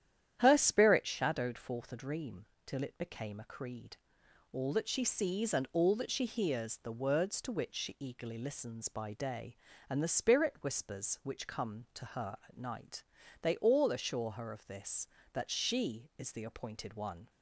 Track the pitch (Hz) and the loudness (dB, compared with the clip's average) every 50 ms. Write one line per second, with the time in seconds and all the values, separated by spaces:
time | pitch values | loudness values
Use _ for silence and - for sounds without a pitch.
0 | _ _ _ _ _ _ _ - - 254 294 285 - - - - 214 220 185 - | _ _ _ _ _ _ _ 6 8 8 8 8 6 4 6 8 10 10 10 8
1 | - - - - - 143 156 143 123 123 117 - - - 123 120 113 - 127 113 | 4 -2 -2 0 0 0 2 0 -2 -2 -4 -6 -6 -6 -6 -6 -6 -8 -10 -8
2 | 127 135 151 165 156 120 104 90 107 _ _ _ _ - - 135 135 - _ _ | -6 -6 -6 -6 -6 -8 -10 -12 -14 _ _ _ _ -6 -4 -4 -4 -4 _ _
3 | - - - - 113 104 104 104 110 - - - 135 123 123 117 110 110 - _ | -8 -8 -6 -8 -6 -6 -6 -10 -12 -12 -10 -8 -8 -8 -8 -10 -12 -14 -18 _
4 | _ _ _ _ _ _ - - _ _ - 135 131 135 156 220 - - - - | _ _ _ _ _ _ -20 -20 _ _ -4 -2 -2 0 0 0 0 0 -2 -2
5 | 247 - - - 208 180 180 202 226 214 - 135 135 - - 170 170 180 208 220 | -2 -2 0 0 0 0 0 0 0 0 0 0 -2 0 2 4 6 6 4 2
6 | 254 - - - 254 - - 240 208 165 135 117 113 110 - - _ 117 117 117 | 0 -4 -2 -2 -2 -2 0 0 2 2 2 0 -2 -4 -8 -8 _ -8 -6 -2
7 | 131 135 143 156 180 196 - - - - 226 170 127 - - - - - - _ | 2 2 4 4 2 0 -2 -6 -6 -4 -2 -2 -2 -2 -4 -8 -8 -8 -8 _
8 | 139 131 120 - 123 117 113 113 120 143 - - - 123 113 113 110 - _ 113 | -8 -8 -8 -6 -8 -6 -6 -4 -6 -6 -6 -8 -10 -8 -8 -8 -8 -6 _ -6
9 | 110 107 107 - 147 135 123 113 110 117 - _ _ - - - - - 135 139 | -6 -6 -6 -4 -4 -4 -4 -6 -8 -10 -14 _ _ -20 -20 -20 -8 -2 0 0
10 | 156 170 - - - 220 240 285 320 - - - - 139 - - - - 101 98 | 2 2 0 2 6 6 6 6 6 0 -2 -4 -4 -4 -4 -4 -6 -6 -8 -6
11 | 101 - - - _ 135 135 - - - - - 127 113 104 110 120 _ _ - | -6 -6 -8 -6 _ -8 -6 -6 -8 -8 -4 -4 -4 -4 -6 -10 -12 _ _ -14
12 | 123 - - 131 113 98 104 - - - - - 123 123 113 - - - - - | -14 -8 -6 -6 -6 -6 -8 -10 -16 -20 -12 -8 -6 -6 -6 -8 -10 -12 -14 -14
13 | _ _ _ - - - - - - 165 180 - - 220 254 294 294 226 123 - | _ _ _ -20 -20 -20 -18 -2 -2 -2 0 4 6 6 6 6 6 4 2 -2
14 | - - - 123 117 110 104 - 117 113 110 107 - - 101 101 - - - - | -4 -2 -2 -2 -2 -2 -4 -6 -8 -8 -8 -10 -10 -12 -12 -10 -10 -8 -8 -8
15 | - _ - - - _ - 131 - - - - - - 233 262 240 147 110 110 | -10 _ -14 -20 -20 _ -6 -6 -4 -4 -4 -2 0 0 0 0 0 -2 -4 -6
16 | 123 - _ - 127 - - 117 110 110 _ - - 113 107 - - 101 101 107 | -12 -16 _ -10 -10 -8 -8 -8 -8 -8 _ -8 -10 -8 -8 -8 -10 -10 -6 -6
17 | 104 101 87 85 113 - _ _ | -6 -6 -6 -8 -16 -20 _ _